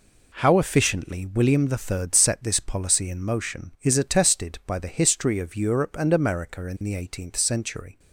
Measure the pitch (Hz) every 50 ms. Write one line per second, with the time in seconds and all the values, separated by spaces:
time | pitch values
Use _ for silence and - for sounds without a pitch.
0 | _ _ _ _ _ _ - - - 135 170 190 - - - 143 - - - 92
1 | - - 87 90 95 95 98 113 120 127 143 143 143 131 131 113 - - 101 92
2 | 90 87 - - - 117 - - - 113 98 - - - - 98 92 92 - -
3 | 98 90 90 90 92 104 117 113 - - - - 92 90 - _ - 143 123 139
4 | 135 - - 190 180 - - - 92 85 - - _ - 95 92 87 85 - -
5 | 165 - - - - 135 110 98 90 85 - 104 104 107 117 131 143 - - 156
6 | 156 156 170 165 147 113 92 87 85 - - - 90 90 92 - 101 104 101 92
7 | 90 90 - - 92 87 - - - - 120 117 110 - - - - 90 - _
8 | _ _